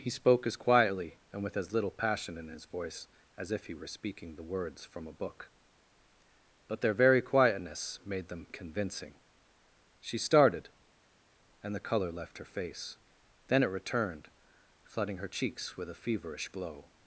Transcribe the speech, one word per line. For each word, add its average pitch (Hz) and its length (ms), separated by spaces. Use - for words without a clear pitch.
He 127 80
spoke 123 380
as 110 80
quietly 98 600
and 101 120
with 98 120
as 95 180
little 104 180
passion 104 440
in 80 120
his 78 180
voice 87 420
as 92 140
if 104 160
he 87 80
were 78 240
speaking 87 360
the 80 140
words 87 340
from 82 220
a 78 80
book. - 380
But 110 140
their 107 140
very 127 260
quietness 104 800
made 95 240
them 82 240
convincing. 87 640
She - 180
started, 123 520
and 104 120
the - 140
colour 95 240
left 82 240
her - 80
face. - 540
Then 135 140
it 95 140
returned, 95 520
flooding 101 320
her 92 120
cheeks - 500
with 87 100
a 85 140
feverish 85 460
glow. 80 440